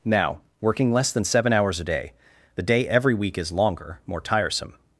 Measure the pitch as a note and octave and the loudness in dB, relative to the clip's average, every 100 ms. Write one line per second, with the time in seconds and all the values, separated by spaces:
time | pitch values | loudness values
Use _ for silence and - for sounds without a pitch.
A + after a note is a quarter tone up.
0 | A2+ G#2+ D#2+ - _ _ A2 G#2+ B2+ A#2+ | 2 2 2 -4 _ _ -2 2 2 2
1 | C3+ A#2 G2 A#2+ A#2 G#2+ G2+ F2 E2 D2+ | 0 -2 0 2 4 2 2 -2 -4 -4
2 | - _ _ _ _ - F2+ A#2+ B2+ A2+ | -6 _ _ _ _ -6 0 0 2 2
3 | C3+ A2 G2+ F2+ E2+ F2 G#2+ E2+ D2+ F2 | 2 0 -2 -4 -6 0 0 0 -10 -14
4 | - E2+ - A2 F#2 - - - _ | -8 -8 -2 0 0 -4 -8 -18 _